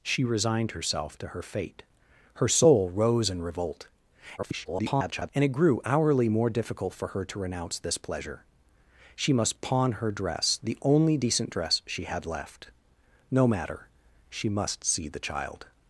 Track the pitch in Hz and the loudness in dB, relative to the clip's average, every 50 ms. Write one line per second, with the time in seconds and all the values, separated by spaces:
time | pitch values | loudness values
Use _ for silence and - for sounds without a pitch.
0 | _ - - - 131 117 117 107 101 113 110 113 117 107 - 82 80 - - 80 | _ -2 0 0 2 2 2 2 2 2 2 2 0 -2 -4 -6 -6 -4 -4 -4
1 | 78 76 - _ - - - - - - - 107 85 - - - - _ _ _ | -4 -6 -8 _ -12 -10 -8 -10 -10 -6 -6 -6 -6 -6 -10 -20 -20 _ _ _
2 | _ _ _ _ _ _ _ - 135 113 - - - 165 143 104 92 90 87 101 | _ _ _ _ _ _ _ 0 2 4 6 8 8 10 8 8 6 0 2 2
3 | 110 117 120 117 113 98 92 87 85 85 80 87 87 80 - _ - - _ _ | 4 4 4 4 2 0 -2 -2 -6 -6 -4 -4 -4 -4 -6 _ -16 -20 _ _
4 | _ _ _ _ - - - - - - - - - - - 92 107 - - 135 | _ _ _ _ -20 -16 -10 -10 -8 -6 -6 -10 -8 -6 -4 -4 -2 0 0 0
5 | 92 87 - - - - _ 139 143 143 123 131 175 170 120 - - 110 131 156 | 0 -2 -4 -8 -8 -4 _ 2 2 2 2 4 4 4 4 2 0 0 0 2
6 | 160 151 143 127 120 113 107 110 117 120 104 117 110 - 110 - 101 90 - - | 4 4 4 4 4 4 4 2 2 2 0 -2 -4 -4 -6 -6 -6 -6 -6 -6
7 | - - - 101 92 - - 104 95 92 92 90 85 85 - - - 85 80 - | -10 -6 -4 -6 -6 -6 -6 -6 -6 -4 -4 -6 -6 -6 -8 -8 -6 -6 -6 -6
8 | - - 82 76 69 71 67 - _ _ _ _ _ _ _ _ _ _ _ - | -6 -6 -6 -6 -6 -10 -12 -14 _ _ _ _ _ _ _ _ _ _ _ -20
9 | - - - - - - 139 120 107 - - _ - - 131 127 127 127 110 - | -20 -20 -8 -4 0 2 2 2 2 0 -2 _ -4 0 2 2 2 2 0 -2
10 | 117 110 101 101 98 87 80 - - - - - - 113 120 - - 139 143 151 | -4 -4 -4 -2 -4 -4 -4 -2 -2 -2 -2 -2 -4 -6 -6 0 2 4 6 6
11 | 160 160 156 143 123 117 - - 113 - - 98 82 78 - - _ - - - | 6 4 2 2 2 0 0 0 -2 -2 -4 -4 -2 -2 -2 -2 _ -8 -8 -8
12 | 87 - - 85 78 82 78 76 69 - - - - - _ _ _ _ _ _ | -6 -6 -6 -6 -6 -6 -8 -8 -8 -12 -16 -20 -20 -20 _ _ _ _ _ _
13 | _ _ _ _ _ _ 131 131 131 120 110 90 76 - 78 - - _ _ _ | _ _ _ _ _ _ 4 4 4 4 4 0 -2 -6 -8 -12 -14 _ _ _
14 | _ _ _ _ _ _ - - - 110 101 104 98 - - - - - - - | _ _ _ _ _ _ -10 -4 -4 -2 -2 -2 -2 -4 -6 -4 -2 -2 -2 -2
15 | 80 73 - 71 - - 76 71 69 - - - - - _ _ _ | -4 -8 -8 -8 -8 -6 -4 -4 -6 -6 -10 -14 -18 -20 _ _ _